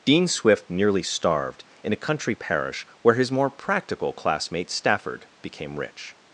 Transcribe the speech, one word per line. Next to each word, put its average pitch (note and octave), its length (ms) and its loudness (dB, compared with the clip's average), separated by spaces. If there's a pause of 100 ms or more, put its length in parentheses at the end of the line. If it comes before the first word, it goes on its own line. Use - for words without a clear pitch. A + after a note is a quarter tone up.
Dean E3 240 4
Swift - 400 2
nearly G2 360 2
starved C#2+ 600 -2 (200)
in G#2+ 80 -2
a - 140 -4
country C#3+ 320 -4
parish - 520 -4 (160)
where A2+ 140 6
his B2+ 160 0
more C3+ 180 0
practical C3 600 -4
classmate E2+ 580 -4
Stafford - 580 -2 (140)
became D2 380 -10
rich. - 360 -12 (180)